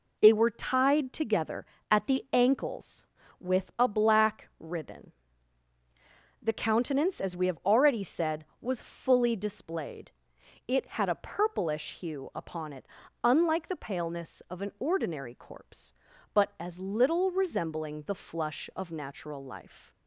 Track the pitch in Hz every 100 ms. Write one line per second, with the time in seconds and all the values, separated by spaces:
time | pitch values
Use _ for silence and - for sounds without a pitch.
0 | _ _ 214 214 226 - - 254 269 302
1 | 262 - 247 190 156 95 - _ _ 214
2 | - 269 - 247 247 269 156 90 - -
3 | - _ - _ 180 185 - - 247 208
4 | 214 214 220 - - _ 160 165 - -
5 | - _ _ _ _ _ _ _ _ _
6 | _ _ _ _ 220 - 226 220 247 277
7 | 339 - 196 175 185 165 196 226 294 233
8 | 196 - 156 156 - _ 247 262 - -
9 | - 254 240 220 202 - - 165 131 95
10 | - _ _ _ - - - 262 - -
11 | 185 165 - - 440 233 165 151 - -
12 | 165 151 135 147 - 170 156 135 _ -
13 | - _ 240 285 339 320 - 359 - 180
14 | 170 170 165 - - 175 196 _ 277 359
15 | 214 151 131 127 - - - - - _
16 | _ - _ 208 202 - 175 170 190 208
17 | 269 339 370 359 370 208 165 156 156 151
18 | 147 - - 165 156 - - - 175 160
19 | 139 - 151 143 135 98 - - - _